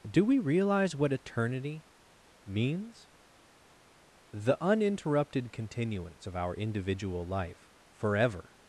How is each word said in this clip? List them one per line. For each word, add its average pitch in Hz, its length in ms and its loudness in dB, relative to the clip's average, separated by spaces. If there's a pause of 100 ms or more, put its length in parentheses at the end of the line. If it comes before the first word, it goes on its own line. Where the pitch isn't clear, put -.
Do 165 160 6
we 269 140 4
realize 190 560 2
what" 139 180 2
eternity" 131 760 -4 (580)
means? 143 600 -2 (1200)
the 107 320 2
uninterrupted 165 880 2
continuance 107 760 -6
of 90 100 -8
our 87 180 -2
individual 98 720 -2
life 92 440 -6 (180)
forever! 104 720 0 (100)